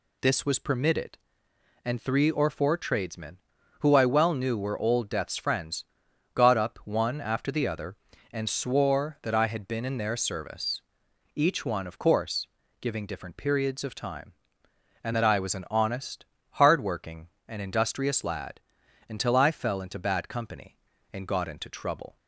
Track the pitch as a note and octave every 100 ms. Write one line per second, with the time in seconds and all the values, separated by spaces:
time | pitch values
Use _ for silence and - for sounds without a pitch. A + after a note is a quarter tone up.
0 | _ _ C3 - - C3+ - B2 D3 B2+
1 | - - _ _ _ _ _ _ A#2+ B2
2 | - C3+ D3+ D3 D3 - C#3+ E3+ - A#2
3 | F#2 - D2+ F#2 _ _ _ _ D3 C#3
4 | B2+ C#3 E3+ D3 C3 A2+ G2+ G#2 A2+ A#2+
5 | G#2+ G#2 F2+ - - A2+ E2 - - _
6 | _ _ _ - B2 A#2 A2 - - G#2+
7 | A2+ D3 G#2+ A2+ - D3 A#2 D#2+ D#2+ -
8 | _ - _ A2+ A2 - B2+ C3+ C#3 C#3
9 | D3 - A2+ A2 A2 A2 G2 A2+ B2 C3
10 | G#2+ A#2 - E2+ D2+ - - - _ _
11 | _ _ _ - D#3 - C3 G#2 F#2 -
12 | E3 A#2+ E2 - - _ _ _ A#2+ G#2+
13 | G#2 F#2 F#2 - C#3+ C#3+ C3+ C3 C3+ -
14 | G2+ D2+ - _ _ _ _ _ _ _
15 | A#2 A2+ A2+ G#2 F#2+ G2 - A2 A2 B2
16 | - - _ _ _ - D3 D#3+ G#2 E2+
17 | E2 E2 E2 _ - G#2+ G2 A2+ A2 -
18 | C3+ C3+ - D#2+ C2+ - _ _ _ _
19 | - A2 B2 B2+ D3 - A#2 G2 F#2 F#2+
20 | G2 F#2 - A#2+ A2+ D#2 - _ _ _
21 | _ G2 F#2+ F#2+ F2 D2+ - - F#2+ E2
22 | - _